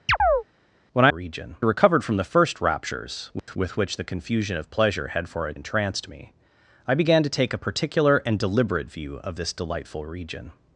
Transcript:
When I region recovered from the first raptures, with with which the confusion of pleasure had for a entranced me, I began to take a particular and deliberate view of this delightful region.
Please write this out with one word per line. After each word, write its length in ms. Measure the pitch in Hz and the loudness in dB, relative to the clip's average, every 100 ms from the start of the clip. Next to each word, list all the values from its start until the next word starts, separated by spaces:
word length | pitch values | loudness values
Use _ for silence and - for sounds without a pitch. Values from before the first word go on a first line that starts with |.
| - - 740 539 427 _ _ _ _ | -2 2 4 2 -2 _ _ _ _
When 120 | 123 | 4
I 80 | 131 | 6
region 460 | 87 90 80 62 80 | 4 -2 -12 -14 -2
recovered 400 | 113 104 202 160 | 0 6 6 6
from 120 | - 101 | 2 0
the 80 | |
first 360 | 92 170 170 - | 2 2 2 2
raptures, 680 | 87 73 - 64 58 - - | 0 0 -4 -8 -10 -12 -10
with 240 | - - | -10 -8
with 260 | - 90 - | -4 -4 -2
which 180 | 95 - | -4 -4
the 80 | |
confusion 540 | 92 - - 117 101 85 | -6 -8 -2 -2 0 -4
of 140 | 78 | -4
pleasure 360 | - 110 87 69 | 2 2 2 -4
had 200 | 87 87 | -6 -4
for 180 | 85 78 | -6 -6
a 80 | |
entranced 540 | 73 76 107 101 98 - | -8 -4 -2 -2 -4 -10
me, 240 | 71 - _ _ _ _ _ - | -18 -20 _ _ _ _ _ -2
I 80 | |
began 300 | 139 160 160 | 2 4 4
to 40 | 147 | 4
take 240 | - 127 | 0 0
a 60 | 107 | 0
particular 600 | - - 156 - 147 143 | -4 -4 -2 2 4 4
and 200 | - 104 | 2 0
deliberate 500 | 101 107 110 87 - | 2 2 2 0 -4
view 280 | 82 71 69 | -10 -10 -8
of 200 | 95 | -10
this 160 | 82 82 | -6 -8
delightful 540 | - 85 82 67 - | -6 -6 -6 -6 -10
region. 460 | 76 87 80 62 62 - _ | -10 -10 -10 -12 -12 -18 _